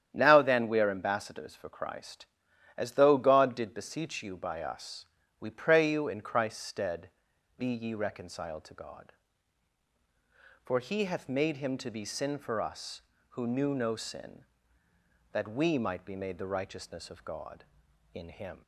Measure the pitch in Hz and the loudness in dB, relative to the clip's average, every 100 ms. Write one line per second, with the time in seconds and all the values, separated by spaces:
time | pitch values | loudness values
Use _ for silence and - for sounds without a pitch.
0 | _ 120 135 151 131 123 113 110 104 98 | _ 4 10 10 10 2 4 4 4 2
1 | 98 101 - - - - 80 - - - | -2 -2 -4 -14 -14 -14 -18 -8 -8 -8
2 | - - - _ _ _ - - 120 - | -14 -20 -20 _ _ _ -20 -8 -4 6
3 | 143 139 131 135 131 117 110 101 - 151 | 8 8 8 8 6 0 -6 -6 -10 -8
4 | 156 - 104 90 92 82 71 - - - | -8 -8 -10 -8 -8 -6 -8 -10 -12 -16
5 | - _ _ _ 110 - - 160 156 151 | -18 _ _ _ -12 -6 4 6 6 0
6 | 147 104 - 123 110 - - - 95 85 | -2 -6 -2 0 0 -6 -10 -4 -4 -4
7 | - _ _ _ _ - 127 120 113 110 | -10 _ _ _ _ -6 -4 -4 -6 -4
8 | 104 - 90 - 87 78 - 87 76 - | -4 -6 -14 -10 -10 -10 -14 -18 -16 -16
9 | - _ _ _ _ _ _ _ _ _ | -20 _ _ _ _ _ _ _ _ _
10 | _ _ _ _ - - - 127 - 208 | _ _ _ _ -20 -20 -2 -2 0 -2
11 | 196 170 - 131 156 135 139 131 123 107 | -2 -4 -4 0 0 0 -4 -4 -6 -8
12 | 104 - 143 143 - 107 82 - - - | -8 -6 -4 -6 -4 -4 -4 -6 -14 -16
13 | _ _ _ - 117 123 143 139 117 110 | _ _ _ -6 -2 0 0 0 -2 -4
14 | - - - 50 _ _ _ _ _ _ | -8 -12 -14 -20 _ _ _ _ _ _
15 | _ _ _ 107 104 117 170 147 107 90 | _ _ _ -6 -4 0 0 2 0 -4
16 | - 95 95 90 95 95 95 92 - 87 | -8 -8 -6 -6 -4 -4 -4 -12 -12 -14
17 | - 87 - 78 - 82 - _ _ _ | -14 -14 -12 -10 -12 -16 -20 _ _ _
18 | _ 101 85 - 98 73 | _ -16 -16 -14 -14 -14